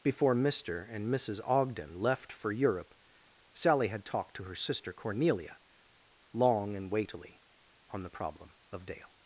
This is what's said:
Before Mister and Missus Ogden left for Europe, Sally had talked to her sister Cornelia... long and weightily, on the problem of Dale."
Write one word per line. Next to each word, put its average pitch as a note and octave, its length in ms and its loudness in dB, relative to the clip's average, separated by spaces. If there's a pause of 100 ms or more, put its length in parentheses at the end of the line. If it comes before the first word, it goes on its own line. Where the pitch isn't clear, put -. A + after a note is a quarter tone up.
Before C3+ 300 4
Mister B2 480 0
and A2 300 -4
Missus A2+ 300 -2
Ogden A2+ 580 0
left B2 320 0
for - 200 -4
Europe, G#2+ 440 2 (580)
Sally C#3 360 4
had G#2 160 -4
talked - 320 -2
to G2+ 60 -8
her F#2 120 -8
sister - 380 -4
Cornelia... A2 640 0 (760)
long A2 420 4
and F#2+ 160 -6
weightily, G2 500 -4 (500)
on G2 100 -6
the F2+ 80 -8
problem E2 460 -8 (160)
of F2+ 140 -10
Dale." - 260 -10 (140)